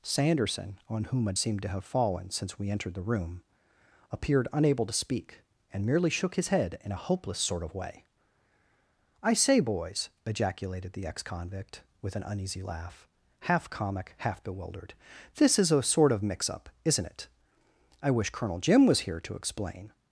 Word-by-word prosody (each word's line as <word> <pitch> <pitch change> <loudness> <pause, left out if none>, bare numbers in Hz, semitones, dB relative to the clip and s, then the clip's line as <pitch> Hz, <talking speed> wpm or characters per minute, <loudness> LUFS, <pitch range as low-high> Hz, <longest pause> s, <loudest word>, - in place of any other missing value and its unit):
Sanderson, 115 - +1
on 110 -1 -3
whom 125 -3 -1
a 95 - -2
seemed 105 -3 0
to 100 - -5
have 95 0 -6
fallen 95 -7 -1
since 95 -3 -5
we 100 0 -4
entered 100 -3 -4
the 95 - -7
room, 90 -5 -4 0.7
appeared 135 -4 +1
unable 145 -6 +3
to - - -8
speak, - - -2 0.3
and 100 +2 -4
merely 165 +7 +3
shook 185 +5 0
his 185 -4 0
head 190 0 0
in 100 - -7
a 95 - -8
hopeless 185 0 -2
sort - - 0
of - - -9
way. - - -9 1.2
'I 230 - +4
say, 270 +2 +7
boys,' 110 - -2 0.2
ejaculated 95 -3 -4
the 95 0 -8
ex - - -6
convict, 90 +2 -10 0.2
with 100 +2 -7
an 100 - -5
uneasy 95 -2 -6
laugh, 85 -1 -11 0.3
half 175 -1 +1
comic, 100 -3 -6
half - - -4
bewildered, 95 -1 -11 0.4
'this 280 -7 +7
is 180 -5 +5
a 140 -4 +5
sort 150 +2 +6
of 105 -3 0
mix 100 -4 -1
up, - - -11 0.2
isn't - - +3
it? - - -13 0.7
I 140 - +1
wish 115 -7 +2
Colonel 85 - -5
Jim 260 - +8
was - - +6
here - - -6
to - - -9
explain. - - -6
105 Hz, 180 wpm, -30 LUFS, 95-145 Hz, 1.2 s, Jim